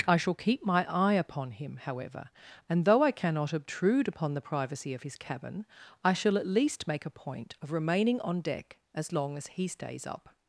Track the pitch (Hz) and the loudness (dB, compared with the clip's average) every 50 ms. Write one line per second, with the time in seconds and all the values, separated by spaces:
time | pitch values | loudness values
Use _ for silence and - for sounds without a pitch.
0 | - - 175 165 - 185 170 - - 202 254 - - 202 175 180 180 - 165 180 | 4 4 2 4 4 0 -2 0 0 0 0 0 0 2 2 2 2 2 2 2
1 | 190 202 208 190 160 - - 147 131 127 110 98 147 127 127 127 - 147 131 123 | 4 4 4 2 0 -2 -6 -8 -6 -8 -8 -10 -10 -10 -10 -8 -6 -6 -6 -6
2 | - - 123 - - - _ - - - - - _ - 165 175 165 196 214 254 | -8 -8 -10 -12 -12 -14 _ -20 -20 -20 -20 -20 _ 0 0 4 6 6 8 8
3 | 302 294 - - - 170 156 156 147 143 165 156 143 - - - 180 190 240 277 | 6 4 2 2 0 0 0 0 0 0 -2 -4 -4 -6 -6 2 2 4 4 4
4 | 269 214 - - 165 147 143 143 - - 156 143 135 127 147 - - 143 131 123 | 2 0 0 0 -2 0 0 -2 -4 -2 -2 -2 -2 -2 -4 -8 -6 -8 -8 -8
5 | - 143 - - - - 135 127 - 123 - 185 220 _ - - - - - _ | -8 -12 -12 -12 -8 -8 -8 -8 -6 -8 -8 -10 -10 _ -18 -20 -20 -20 -20 _
6 | - 185 185 - - 214 196 202 - 185 190 226 285 294 - - - - 151 147 | 2 2 2 4 4 4 4 4 0 2 2 2 2 2 -2 -4 -4 -4 -4 -4
7 | - 156 _ - - 143 131 120 117 - - _ - 139 156 165 156 160 170 196 | -6 -10 _ -10 -12 -10 -10 -10 -12 -14 -14 _ -8 -4 -4 -2 0 2 2 4
8 | 220 233 247 247 - 180 175 180 160 156 139 - - _ - _ _ _ _ 151 | 4 2 2 0 -2 -2 -2 -2 -2 -4 -4 -6 -8 _ -20 _ _ _ _ -8
9 | 156 - 175 151 143 143 143 143 - - - - 185 180 - - - 123 127 127 | -6 -2 -2 -2 -2 -2 -6 -8 -10 -10 -6 -6 -4 -4 -4 -8 -10 -10 -10 -10
10 | - - - - _ - _ _ _ | -8 -10 -10 -10 _ -20 _ _ _